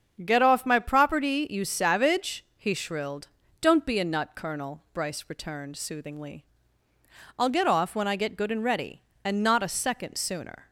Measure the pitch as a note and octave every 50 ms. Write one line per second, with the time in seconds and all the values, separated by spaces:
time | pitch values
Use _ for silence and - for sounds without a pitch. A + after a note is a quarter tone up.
0 | _ _ _ - F3+ E3+ A3+ A#3+ B3+ C4 C4 B3 - B3+ B3 A#3 A#3 - C4 C4+
1 | C#4+ C#4+ D#4 D4+ C4+ C#4+ C4+ C#4+ D4+ - - G3 G3 - - - F#3 E3+ E3+ G3+
2 | B3+ D4+ F4 F#4+ - - - - _ _ _ _ - G#3+ F#3+ - - - E3+ D3+
3 | C#3+ C#3+ C#3+ C#3+ - _ _ _ _ _ _ _ - D#4+ E4 D#4 - - A#3 G3+
4 | F3+ E3+ D#3+ D#3 - - _ - - D#3+ D3+ D3 C#3+ C#3 D3 D3+ _ _ _ F3
5 | D#3 D3+ D3+ - - _ D#3+ - - E3 D3+ C#3+ C#3+ C#3+ C#3+ - - - D#3+ D3+
6 | C#3+ D3 D3 D3+ D3+ C#3+ C#3+ D3 _ _ _ _ _ _ _ _ _ _ _ _
7 | _ _ - - - - _ - A#3+ C4 B3 E4+ G4 D#4+ F#3 D#3+ F3 F3+ - A3
8 | G#3 G3+ G3+ F#3+ G#3 A3 - - G#3 G#3+ A3+ A3 A3 B3 A#3 E3+ C3 D#2+ - _
9 | _ _ _ _ _ G3+ G3+ G#3 G#3+ A3 A3+ A#3 G3+ F3 - - - C4 B3 -
10 | F#3+ - - - - - F#3+ E3 B2+ - G1+ - - _